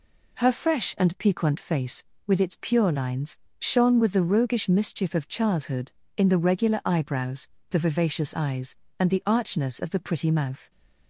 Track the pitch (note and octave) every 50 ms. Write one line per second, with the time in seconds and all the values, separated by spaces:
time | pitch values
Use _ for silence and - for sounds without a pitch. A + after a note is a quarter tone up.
0 | _ _ _ _ _ _ _ - A#3 B3+ A#3+ - - D#4+ D#4+ B3+ - - - -
1 | F#3 F3 F3+ _ - G#3 F#3 - - D3+ C#3+ - - - E3 C#3 B2+ B2+ - -
2 | - - - - _ - G3 E3 F#3+ F3+ - - - - A#3+ A#3 A3 F3+ D3 C#3
3 | B2+ B2+ B2+ C3 C#3+ - - _ - - _ _ - - - B3 A#3+ B3 B3 A#3+
4 | A3+ G3+ F#3 G3 F3 E3+ G3 A3 B3 A3+ B3 A3 - - F3+ G3 A3 - - -
5 | G3 E3+ - E3 C#3+ _ - - A3+ A3 F#3 D#3+ - - C3+ B2+ C3 - _ -
6 | - _ _ - G3 F#3+ F#3 F3 D#3+ F3 F#3 F#3 A#3 A3 G#3+ - _ F#3+ F3+ E3
7 | D3 - C#3+ C3 B2+ B2+ C3 - - _ - - _ _ - E3 D#3 E3+ D3 F3
8 | E3+ D#3 - - D3+ - - E3 D3+ C#3 C3 B2+ B2+ - - _ - - _ _
9 | F#3 F3+ F#3 F#3+ _ - F3 C#3+ - - - D3+ C#3 C3 - - - E3 - F#3
10 | - - E3+ - - D#3+ D#3+ D#3 C#3+ C3 C3+ - - _ _ _ _ _ _ _
11 | _